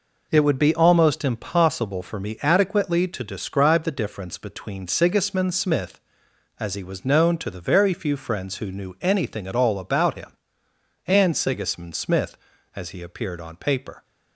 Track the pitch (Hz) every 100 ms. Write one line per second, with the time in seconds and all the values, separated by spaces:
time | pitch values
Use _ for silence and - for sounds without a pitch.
0 | _ _ _ 156 147 131 151 160 170 175
1 | 160 - 139 117 - 175 160 - 104 95
2 | - 104 101 113 143 180 196 208 196 175
3 | 180 - 110 101 - 143 147 165 160 135
4 | 107 - 90 - 101 - - 98 87 -
5 | 175 196 - 185 185 - 185 139 92 -
6 | _ _ _ _ _ _ 107 98 90 95
7 | 127 147 170 170 - 90 87 175 202 180
8 | 147 143 - 104 95 - 101 98 95 -
9 | 175 202 143 110 92 117 123 98 92 143
10 | 170 - - _ _ _ _ _ _ _
11 | - 202 185 151 - 101 95 - 85 -
12 | - 170 87 - _ _ _ - 87 92
13 | 85 - 104 87 82 82 - 135 - -
14 | _ _ _